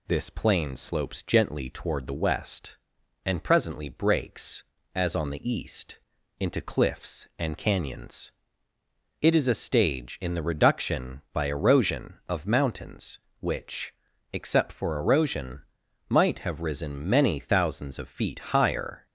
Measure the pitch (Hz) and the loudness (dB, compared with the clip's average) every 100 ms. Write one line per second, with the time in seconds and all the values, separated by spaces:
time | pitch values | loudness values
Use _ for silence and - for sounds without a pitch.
0 | - 80 - - 110 92 73 65 - 78 | 0 0 0 0 2 2 0 -2 -2 -2
1 | 73 - - 113 110 76 65 - 87 76 | -2 -6 2 2 2 -4 -8 -6 -4 -4
2 | 65 71 92 67 - - - - _ _ | -4 -2 0 0 -2 -4 -6 -18 _ _
3 | _ _ - 87 - 165 87 67 73 - | _ _ -4 -4 2 2 2 -6 -8 -2
4 | 101 80 60 - - - _ _ _ 92 | 2 2 0 -4 -2 -2 _ _ _ -2
5 | 90 87 73 71 123 110 - - - - | 0 0 -2 -4 -4 -4 0 0 0 -4
6 | _ _ _ _ 92 - - - 92 - | _ _ _ _ -2 -2 -4 2 2 0
7 | - - - - 82 76 110 98 71 57 | -6 -6 -6 -6 -6 -2 0 0 -2 -6
8 | 55 - - _ _ _ _ _ _ _ | -6 -6 -6 _ _ _ _ _ _ _
9 | _ _ 160 160 127 113 - 123 90 65 | _ _ 4 4 4 2 4 4 2 0
10 | 60 - 90 85 78 78 127 - - 73 | -8 -6 -4 -2 -2 4 4 4 -2 -4
11 | 64 67 _ 80 73 71 101 139 101 67 | -4 -12 _ -4 -2 2 4 4 4 -2
12 | 52 - - 85 90 120 139 - - - | -8 -16 -6 -4 0 2 0 -4 -12 -6
13 | - - _ _ 85 73 - - - _ | -4 -4 _ _ -4 -4 -4 -4 -4 _
14 | _ _ _ 92 - 139 - - 92 76 | _ _ _ -6 2 2 0 -6 -4 0
15 | 85 143 156 78 64 65 _ _ _ _ | 2 4 2 -2 -6 -10 _ _ _ _
16 | _ 151 190 - 92 76 82 71 76 71 | _ 4 4 0 -6 -2 -2 -2 -4 -4
17 | 82 127 135 73 - 98 85 - 71 69 | 2 4 4 0 2 2 2 -2 -4 -6
18 | - - 110 - - 139 113 62 - - | -6 -4 -4 -4 -2 2 2 0 -6 -12
19 | _ | _